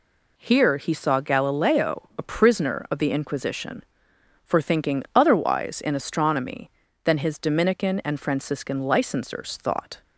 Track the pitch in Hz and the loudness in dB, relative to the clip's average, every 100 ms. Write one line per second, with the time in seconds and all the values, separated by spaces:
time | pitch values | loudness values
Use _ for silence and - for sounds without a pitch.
0 | _ _ _ _ - 254 208 139 - 156 | _ _ _ _ 2 4 4 2 -2 -2
1 | - 135 147 135 139 143 196 311 95 - | 0 0 2 2 2 0 2 2 0 -4
2 | _ - - - 226 233 143 85 - 143 | _ -14 -12 4 4 6 -2 -4 -6 -2
3 | 147 143 147 139 - - - - - _ | 0 -2 -4 -4 -4 -6 -10 -14 -18 _
4 | _ _ _ _ _ 170 - 160 147 139 | _ _ _ _ _ 0 2 -2 0 -4
5 | - 240 311 190 87 65 - - - 139 | 2 4 6 4 2 -2 -2 -6 -4 -4
6 | - - 151 147 123 - - _ _ _ | -4 0 0 0 -4 -10 -16 _ _ _
7 | - 156 156 151 156 151 180 185 190 190 | 0 0 -2 -2 0 2 2 0 -2 -2
8 | 147 147 - 139 - 139 - 139 135 147 | -4 -4 -2 -4 -2 -6 -4 -4 0 0
9 | - 131 - - - - 120 - - - | 0 -4 -4 -10 -10 -6 -4 -4 -6 -20
10 | _ | _